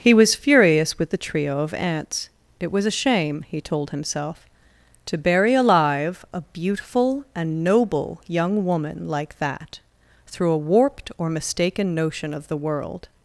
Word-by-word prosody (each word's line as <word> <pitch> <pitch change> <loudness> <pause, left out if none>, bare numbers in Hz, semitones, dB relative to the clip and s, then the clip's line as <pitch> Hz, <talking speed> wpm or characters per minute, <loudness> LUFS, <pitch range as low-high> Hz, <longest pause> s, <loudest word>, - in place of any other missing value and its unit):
He 240 -1 +9
was 220 0 +8
furious 175 - +5
with 165 -2 -3
the 195 - -2
trio 145 -5 -3
of 155 +1 -3
aunts. 165 -4 -4 0.3
It 175 -2 -4
was 200 +1 0
a 220 - +1
shame, 180 - 0
he 155 - -7
told 150 -2 -5
himself, 150 +1 -5 0.7
to - - -3
bury 180 - +3
alive 170 - +3
a 180 - -6
beautiful 245 - -2
and 160 -1 -4
noble 190 -6 +1
young 180 +4 0
woman 165 -4 -3
like 150 0 -6
that, - - -6 0.5
through 170 -2 -1
a 160 - +1
warped 225 - +2
or 165 -3 -3
mistaken 175 +4 -2
notion 155 -1 -3
of 150 0 -11
the 155 - -4
world. 150 -1 -6
165 Hz, 160 wpm, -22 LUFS, 155-200 Hz, 0.7 s, He